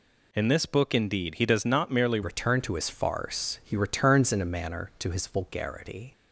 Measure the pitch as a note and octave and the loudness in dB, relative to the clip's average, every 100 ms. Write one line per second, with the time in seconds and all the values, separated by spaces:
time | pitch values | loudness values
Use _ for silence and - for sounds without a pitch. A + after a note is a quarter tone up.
0 | _ _ _ - A2 D#3+ - C#3+ C#3 B2+ | _ _ _ 0 2 2 2 0 2 2
1 | G#2 G2 E2 - A#2+ A2 A#2+ C3+ - B2+ | 2 -2 -2 -2 2 4 4 0 2 0
2 | B2 A2+ F#2 - A#2+ B2+ - E2 - - | 2 0 -2 -4 0 0 0 -4 -4 -2
3 | - - - - - - - G#2 G2+ - | -2 -2 -6 -6 -8 -10 -6 -2 -2 2
4 | C3+ C3+ B2+ G#2 F2 F2 E2+ E2+ F#2 - | 6 6 4 0 -2 -4 -6 -8 -10 -6
5 | F#2+ F2 - G2 F#2 - C#2+ - - G#2 | -4 -4 -4 -4 -4 -8 -8 -10 -12 -12
6 | B2+ _ _ | -14 _ _